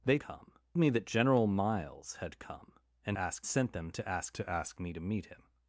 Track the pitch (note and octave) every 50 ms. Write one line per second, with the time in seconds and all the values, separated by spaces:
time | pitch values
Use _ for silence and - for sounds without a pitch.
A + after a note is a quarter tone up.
0 | _ B2+ C#3 D3 - - D3+ - - - _ _ _ _ _ E3+ E3 D3 A#2 A2+
1 | G2 - - A2+ A#2+ C3+ C3+ B2 A2 G#2 G2 G2 G2 G#2+ A2 G2 D#2 C#2 C2 C#2
2 | - - - - F#2 E2 - _ - - - - - - _ _ _ _ _ _
3 | _ A2 G#2 F#2 F#2 E2+ - - - - - C#3 B2+ A#2+ - F2+ D#2+ E2 - -
4 | - F#2+ F#2 F2 - - - - G#2+ - F2 E2+ E2 - - - F2+ F2 E2 E2
5 | E2 F#2+ A2 G#2 - - - - _ _ _ _ _